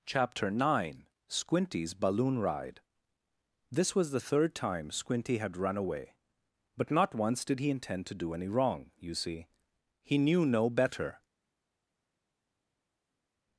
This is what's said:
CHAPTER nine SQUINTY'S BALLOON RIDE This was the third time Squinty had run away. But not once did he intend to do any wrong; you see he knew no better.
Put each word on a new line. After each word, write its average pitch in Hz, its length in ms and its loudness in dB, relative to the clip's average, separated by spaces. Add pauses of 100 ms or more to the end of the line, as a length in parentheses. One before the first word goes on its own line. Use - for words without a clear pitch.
CHAPTER 120 420 0
nine 107 580 0 (220)
SQUINTY'S 92 640 -2
BALLOON 104 460 2
RIDE 73 420 -4 (880)
This 170 240 0
was 175 140 2
the 135 100 0
third 151 380 2
time 85 340 -2
Squinty 120 480 -2
had 95 200 -4
run 95 180 0
away. 82 400 -4 (600)
But 127 140 -2
not 175 240 2
once 113 300 0
did 135 160 -2
he 147 100 0
intend 95 360 -4
to - 80 -10
do 85 200 -4
any 87 140 -4
wrong; 101 500 0
you 85 160 -10
see 82 340 -8 (540)
he 143 160 0
knew 156 280 4
no 117 240 4
better. 120 500 0 (2500)